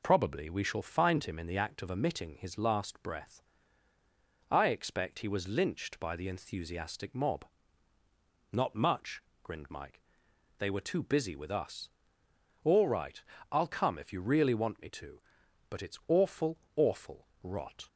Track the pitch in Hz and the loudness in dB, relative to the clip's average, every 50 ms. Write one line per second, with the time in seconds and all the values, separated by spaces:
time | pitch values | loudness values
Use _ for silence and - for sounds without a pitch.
0 | - - 185 180 113 80 - - 76 80 90 98 98 - - 104 - - - - | 6 6 6 6 6 2 0 -6 -6 -4 -2 -2 -2 0 -2 -4 -6 -2 2 4
1 | 170 175 170 160 - - 80 82 82 85 92 98 104 107 - - 101 87 92 95 | 4 4 4 2 0 -2 -6 -6 -6 -2 0 0 0 -2 -4 -10 -6 -4 -2 0
2 | 127 170 - - 95 82 73 - - 92 - - 107 117 110 104 98 - - - | 0 0 0 -2 -8 -10 -10 -10 -10 -8 -4 0 0 2 2 2 -2 -4 -12 -10
3 | _ 92 82 76 73 - - - _ _ _ _ _ _ _ _ _ _ _ _ | _ -8 -6 -6 -8 -14 -20 -20 _ _ _ _ _ _ _ _ _ _ _ _
4 | _ _ _ _ _ _ _ _ _ _ - 170 220 175 113 - - - _ 92 | _ _ _ _ _ _ _ _ _ _ 4 4 4 4 2 0 -4 -6 _ -2
5 | 92 92 _ - - 104 101 98 85 92 107 143 190 147 - - - - - - | -2 -2 _ -6 -4 -2 -2 -2 -2 0 0 2 2 2 0 -4 -8 -10 -8 -6
6 | - 82 85 85 90 95 92 95 - - - 95 82 80 87 85 82 82 - - | -4 -4 -4 -4 -4 -6 -6 -6 -8 -8 -6 -6 -6 -6 -6 -6 -6 -6 -8 -8
7 | 101 - - 123 143 143 87 - - - _ _ _ _ _ _ _ _ _ _ | -10 -8 -4 -2 0 0 -2 -4 -8 -18 _ _ _ _ _ _ _ _ _ _
8 | _ _ _ _ _ _ _ _ _ _ - 113 131 - - 107 117 170 123 - | _ _ _ _ _ _ _ _ _ _ 0 0 0 0 2 2 4 4 2 2
9 | - - - - _ _ _ _ _ - 85 78 71 - 78 71 71 69 - - | -2 -10 -12 -12 _ _ _ _ _ -10 -10 -8 -8 -10 -10 -10 -10 -12 -14 -20
10 | _ _ _ _ _ _ _ _ _ _ _ _ 104 101 98 101 - - - 170 | _ _ _ _ _ _ _ _ _ _ _ _ -2 -2 -2 -2 -4 -2 -2 -2
11 | - - 139 147 127 98 78 69 76 78 101 98 78 - - - - - _ _ | 2 4 2 2 2 0 -6 -8 -6 -4 -4 -4 -4 -6 -10 -14 -14 -16 _ _
12 | _ _ _ _ _ _ _ _ _ _ _ _ _ 151 180 214 202 151 113 90 | _ _ _ _ _ _ _ _ _ _ _ _ _ 4 6 6 6 4 2 0
13 | 76 67 - - - - - - - _ - 151 170 - - - 196 151 90 76 | -2 -6 -10 -16 -20 -20 -20 -20 -8 _ 2 2 2 2 0 2 2 2 2 0
14 | - - - 92 90 110 139 156 151 131 120 107 113 110 104 - - - - - | -8 -6 -6 -4 0 2 4 4 6 4 4 2 2 0 -2 -6 -12 -12 -12 -12
15 | - 71 67 - _ _ _ _ _ _ _ _ _ _ 101 95 98 87 - - | -12 -14 -16 -18 _ _ _ _ _ _ _ _ _ _ -8 -8 -8 -10 -10 -14
16 | _ - 160 180 196 - - - 165 160 160 _ _ _ _ 151 151 117 92 - | _ 4 6 6 6 4 2 -2 -2 -2 -2 _ _ _ _ 4 4 4 4 0
17 | - - 76 69 - _ _ _ - 90 95 95 67 60 - - - - _ | -10 -14 -16 -16 -20 _ _ _ -8 -6 -6 -6 -6 -8 -12 -16 -20 -18 _